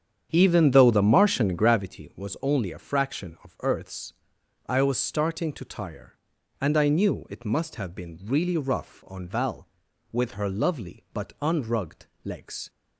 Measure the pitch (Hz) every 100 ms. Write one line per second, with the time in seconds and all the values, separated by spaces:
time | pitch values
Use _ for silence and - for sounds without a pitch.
0 | _ _ _ 165 185 170 156 131 127 104
1 | 101 147 208 - 101 87 110 113 98 -
2 | 73 - 98 - 135 143 101 78 - 139
3 | 135 - 92 80 - _ 135 95 - -
4 | - _ _ _ _ _ - 127 139 131
5 | - - 160 - 160 - - - 95 71
6 | 62 _ _ _ _ _ 143 151 147 156
7 | 202 101 - 101 104 135 170 - 92 95
8 | 87 82 101 143 175 170 135 104 - -
9 | - 95 90 110 127 76 - _ _ _
10 | _ 120 123 - 101 98 151 156 90 -
11 | _ 107 98 - 151 170 113 113 85 -
12 | - _ 98 87 - - - _ _